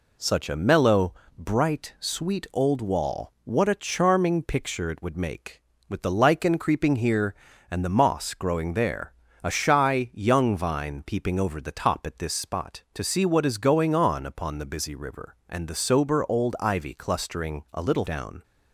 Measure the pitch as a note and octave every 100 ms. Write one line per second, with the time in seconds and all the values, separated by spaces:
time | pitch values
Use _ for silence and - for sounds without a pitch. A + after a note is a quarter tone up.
0 | _ _ - F2 D2+ D2+ G2+ D#3+ B2 G#2
1 | F2+ - _ - E2 A2 D#3+ D3+ - _
2 | - - E3 G3 - - C#3 C3+ G#2 F#2
3 | D2 - - _ - A#2+ G3 G3+ - -
4 | F3+ F#3 F3 E3+ - C#3 - - E2+ D#2+
5 | F2 D#2+ E2+ - - - _ _ _ G2
6 | G2 F#2+ C3 D#3+ F3+ E3 - D3+ D3+ C3
7 | A#2 A2 G#2 - - - _ F2+ F2+ G2+
8 | C3+ D2+ - - F#2 E2+ E2 F2 A2+ A#1
9 | - _ _ _ F2 - - C#3+ C3+ C3+
10 | B2 - G#2 C3 B2 F#2+ F2 D2 D2 C#2+
11 | - F#2+ F#2 F#2 F#2+ D#2 D2 - A#2+ E2
12 | - - E2 - - F#2+ - - _ -
13 | G2+ F3+ F#3 E3 D3+ G#2+ C#3 D#3+ D#3+ D#3
14 | D3 C#2+ C2+ - D#2+ D2 C#2+ D#2 - C#2
15 | C#2+ - - _ _ - E2 D#2+ - C3
16 | C#3+ D3+ - A#2 A#2+ - G#2+ F#2+ D2 -
17 | - F2+ - F2 D#2+ D2+ - - F2 D3+
18 | F2+ D2+ A1 - _ _ _